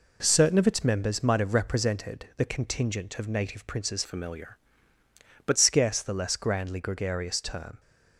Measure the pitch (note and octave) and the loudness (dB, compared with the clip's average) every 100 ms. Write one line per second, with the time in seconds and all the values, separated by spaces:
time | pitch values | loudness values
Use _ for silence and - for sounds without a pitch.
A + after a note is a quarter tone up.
0 | _ _ - - D#3 F#3 G3+ - B2+ G#2 | _ _ 2 6 6 6 4 2 0 2
1 | G#2 G#2 B2 A2 G2 A2+ G#2 A#2 A2+ G#2 | 0 0 2 2 4 2 2 0 0 -2
2 | - - - - D#3+ - A2+ - A#2+ G#2 | -6 -12 -14 -4 -4 -2 -4 -2 -2 -2
3 | F#2+ - G#2+ A2 G2 - - A2 G2 G2 | -6 -8 -4 -2 -2 -6 -8 -6 -4 -4
4 | - F#2 E2+ E2 D#2+ - _ _ _ _ | -6 -6 -6 -8 -12 -18 _ _ _ _
5 | _ _ - - - C#3 - D3+ A#2 - | _ _ -20 -8 0 4 4 6 4 0
6 | - F#2+ F2+ - A#2 G2 F#2 F#2 F#2+ F#2+ | -4 -4 -2 -2 0 -2 -2 -6 -6 -4
7 | F#2+ F2+ F2 - - F#2 D#2 - _ _ | -4 -4 -4 -4 -4 -8 -12 -16 _ _
8 | _ | _